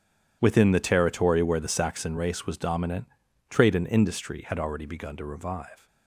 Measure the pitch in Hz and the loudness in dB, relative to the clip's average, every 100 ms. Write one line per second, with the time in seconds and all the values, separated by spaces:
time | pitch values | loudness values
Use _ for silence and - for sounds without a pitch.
0 | _ _ _ _ 117 - 101 90 - 92 | _ _ _ _ 4 6 6 4 4 2
1 | 85 - 87 85 85 82 80 - 82 - | 2 2 2 2 2 -2 -2 -4 -4 -4
2 | 82 80 87 85 - 80 87 90 87 90 | -8 -4 -4 -4 -8 -6 -4 -4 -4 -6
3 | - _ _ _ _ - 113 92 85 110 | -10 _ _ _ _ 4 4 4 0 2
4 | 98 - - 73 - - 78 76 76 85 | 2 0 -10 -14 -8 -6 -6 -8 -10 -12
5 | 80 78 73 73 87 90 - - _ _ | -12 -12 -12 -10 -10 -10 -12 -20 _ _